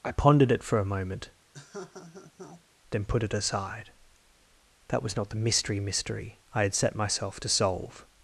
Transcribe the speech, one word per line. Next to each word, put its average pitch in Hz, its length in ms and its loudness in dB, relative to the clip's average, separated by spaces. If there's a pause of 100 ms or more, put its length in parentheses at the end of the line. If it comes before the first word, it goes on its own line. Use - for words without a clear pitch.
I - 80 -4
pondered 143 400 8
it 113 120 2
for 117 160 2
a 98 60 0
moment, 95 440 -4 (1600)
then 107 160 -2
put 113 180 2
it 104 80 -2
aside. 104 600 -4 (960)
That 123 140 0
was 113 140 -4
not 104 140 -2
the 110 60 -6
mystery 110 440 0
mystery 104 600 -6 (120)
I 110 120 2
had 98 100 0
set - 200 2
myself 104 460 -4
to - 80 -6
solve. 95 580 0 (180)